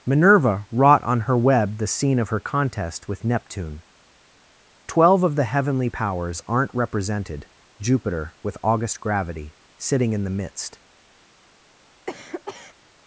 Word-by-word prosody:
Minerva 135 - +5
wrought 140 +4 +6
on 120 -1 0
her 125 +3 +1
web 120 -4 +3
the 110 - -3
scene 135 +5 +1
of 115 -4 -1
her 110 - -2
contest 110 -9 -4
with 100 -2 -8
Neptune. 95 -9 -5 1.0
Twelve 175 +3 +5
of 170 -5 +1
the 145 - +2
heavenly 130 0 -1
powers 90 -8 -4
aren't 120 +5 0
represented, 105 - -4 0.3
Jupiter, 90 - -2
with 105 0 -7
august 115 0 -1
gravity, 85 -8 -5 0.2
sitting 125 -5 0
in 105 -1 -3
the 95 - -5
midst. 95 -2 -7
110 Hz, 125 wpm, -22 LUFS, 100-130 Hz, 1.0 s, wrought